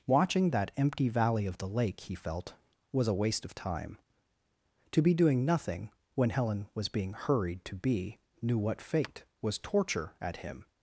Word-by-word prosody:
Watching 185 +7 +5
that 100 - 0
empty 140 -1 +2
valley 115 -2 +2
of 95 -1 -5
the 95 - -5
lake, 110 -1 -1
he 95 - -7
felt, 85 0 -7 0.4
was 130 -3 +2
a 110 - +3
waste 105 +3 +1
of - - -12
time. - - -6 0.9
To 160 - +5
be 175 +3 +7
doing 155 -7 +5
nothing, 110 - 0 0.2
when 125 -4 +4
Helen 110 -5 -1
was 110 -3 -2
being 100 -2 -3
hurried 95 -9 0
to - - -9
be 105 0 -1 0.2
knew 120 0 +1
what 110 +1 -1
fate, - - -2 0.2
was 105 -2 -1
torture 200 -1 0
at - - -5
him. - - -11
110 Hz, 175 wpm, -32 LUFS, 100-135 Hz, 0.9 s, be